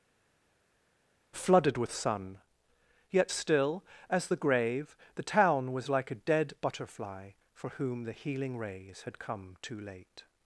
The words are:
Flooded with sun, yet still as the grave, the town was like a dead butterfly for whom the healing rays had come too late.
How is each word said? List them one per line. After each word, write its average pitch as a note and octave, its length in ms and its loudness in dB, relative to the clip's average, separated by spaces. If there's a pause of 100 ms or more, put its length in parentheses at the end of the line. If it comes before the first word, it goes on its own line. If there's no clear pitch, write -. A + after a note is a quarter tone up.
(1300)
Flooded E3+ 420 6
with A#2+ 140 -2
sun, G2 480 -4 (720)
yet F#3 220 2
still D3+ 560 0 (240)
as F3+ 200 0
the F3 100 0
grave, B2+ 580 2 (220)
the E3+ 100 -8
town C#3+ 460 4
was C3 160 -4
like C3 200 0
a A2 140 -8
dead D#3 380 2
butterfly G2 680 -6 (220)
for - 180 -10
whom B2 340 -4
the A2+ 80 -6
healing C3+ 440 -6
rays F#2+ 460 -8
had - 160 -12
come F#2+ 420 -10
too G#2+ 200 -10
late. F#2+ 420 -14 (220)